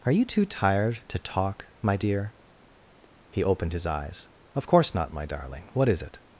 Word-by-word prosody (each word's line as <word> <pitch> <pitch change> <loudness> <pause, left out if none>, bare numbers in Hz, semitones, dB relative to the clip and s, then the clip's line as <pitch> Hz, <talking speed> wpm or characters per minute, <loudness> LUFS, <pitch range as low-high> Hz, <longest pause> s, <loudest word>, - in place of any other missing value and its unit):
"Are 125 - +3
you 225 - +5
too 210 -5 +3
tired 105 - +2
to - - -4
talk, 95 +2 -3 0.2
my 100 -2 +3
dear?" 100 +1 -1 0.9
He - - 0
opened 90 -3 +1
his 85 -1 -2
eyes. 75 -3 -4 0.3
"Of 140 - -2
course 175 -4 +7
not, 80 - -2
my 75 -1 -7
darling. 75 +4 -10
What 135 0 +4
is 100 -8 +3
it?" - - -13
100 Hz, 190 wpm, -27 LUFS, 80-120 Hz, 0.9 s, course